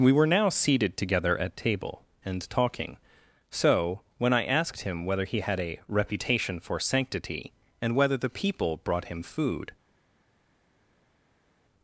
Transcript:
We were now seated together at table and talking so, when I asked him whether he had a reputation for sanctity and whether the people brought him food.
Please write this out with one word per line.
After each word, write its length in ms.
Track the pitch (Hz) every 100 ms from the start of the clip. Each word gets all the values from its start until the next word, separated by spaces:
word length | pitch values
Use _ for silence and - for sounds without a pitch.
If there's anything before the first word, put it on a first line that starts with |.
We 100 | 131
were 140 | 139
now 240 | 156 185 208
seated 480 | - - 131 101 -
together 400 | 95 92 87 87
at 180 | 92
table 460 | - 117 101 - - _ _ 98
and 220 | 92 -
talking 480 | - 123 - 82 64 _ - _ _ _
so, 520 | - 156 104 85 95 _ _
when 160 | 123
I 100 | 123
asked 380 | 80 139 165 -
him 240 | 98 85 87
whether 180 | 98
he 160 | 95 110
had 180 | 95 92
a 220 | 85 - -
reputation 720 | 104 101 101 - 120 - -
for 220 | - 82
sanctity 720 | - 131 131 - - 78 - _ _ _
and 140 | 117 120
whether 220 | 139 131
the 100 | 123
people 480 | - 196 - 85 80
brought 300 | - 87 -
him 180 | 85
food. 480 | 85 - 147 78 - - _ _ _ _ _ _ _ _ _ _ _ _ _ _ _ _ _ _ _ _